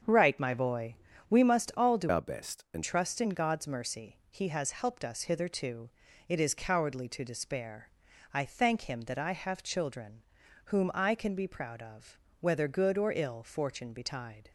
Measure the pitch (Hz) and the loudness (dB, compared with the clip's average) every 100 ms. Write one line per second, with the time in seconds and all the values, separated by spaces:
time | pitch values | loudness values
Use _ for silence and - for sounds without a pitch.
0 | - 226 156 - 139 123 127 120 113 117 | 6 8 8 6 0 2 0 0 -6 -12
1 | - - - 233 247 240 - - 240 226 | -20 -20 4 6 8 6 2 2 4 4
2 | 170 85 - 65 - - _ 82 - 175 | 2 2 0 -8 -8 -14 _ -8 -2 -2
3 | 180 - 226 170 156 160 147 131 120 113 | -2 -2 -2 0 -2 -2 -4 -6 -6 -10
4 | 107 _ _ - 190 151 139 - 247 247 | -14 _ _ -6 -4 -2 -4 -2 -4 -2
5 | 123 113 - 165 175 - 131 117 117 _ | -8 -6 -2 -2 -2 -4 -6 -6 -14 _
6 | _ - - 170 147 - - 180 151 131 | _ -20 -4 2 2 0 0 2 2 -4
7 | 123 - 123 117 - 135 113 107 - _ | -8 -8 -8 -8 -6 -6 -6 -12 -18 _
8 | _ - - 143 139 - 240 226 - 120 | _ -20 -6 -4 -4 0 2 2 -4 -8
9 | 117 127 160 180 190 185 - 185 147 123 | -6 -4 -4 -4 -4 -6 -4 -2 -2 -6
10 | 104 110 _ _ - - - 202 185 - | -14 -18 _ _ -20 -20 0 2 2 2
11 | 190 220 214 190 190 - 123 117 113 110 | 0 2 -2 -2 -4 -6 -10 -8 -14 -16
12 | - - _ _ 175 156 151 135 190 196 | -20 -20 _ _ 0 2 2 4 2 4
13 | 214 - 143 117 - - 143 - 120 117 | 0 0 -2 -6 -8 -2 -2 -4 -10 -8
14 | 120 135 120 107 104 | -8 -6 -8 -12 -20